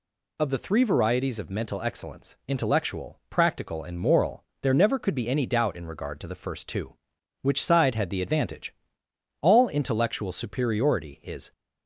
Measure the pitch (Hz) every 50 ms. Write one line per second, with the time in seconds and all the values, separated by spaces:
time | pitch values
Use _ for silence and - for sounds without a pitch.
0 | _ _ _ _ _ _ _ - 156 139 135 127 - - 190 240 254 220 180 127
1 | 107 113 123 127 131 135 117 107 90 82 95 104 117 - 104 92 95 117 - -
2 | - 78 - 82 - - - _ _ - 139 127 120 107 135 160 - - - 82
3 | 67 60 - _ _ _ - - 170 170 - - - - 82 80 73 82 87 87
4 | 92 123 165 151 95 71 - - _ _ _ _ - 135 131 143 185 214 269 254
5 | - 202 151 127 113 110 135 151 131 98 120 117 117 101 - 87 87 82 80 76
6 | 78 73 73 73 - 85 90 - - 90 80 - - - - 104 80 - - _
7 | _ _ _ _ _ _ _ _ - 135 143 - - - 170 170 156 135 113 110
8 | 104 87 98 92 92 - 151 156 120 - 78 76 - - _ _ _ _ _ _
9 | _ _ _ _ _ _ _ _ - 160 208 240 254 196 - 147 139 - 120 110
10 | 117 113 - - 107 92 - - - 98 - - 123 117 110 104 123 147 127 87
11 | 78 73 67 _ - 92 82 69 - - _ _ _ _ _ _ _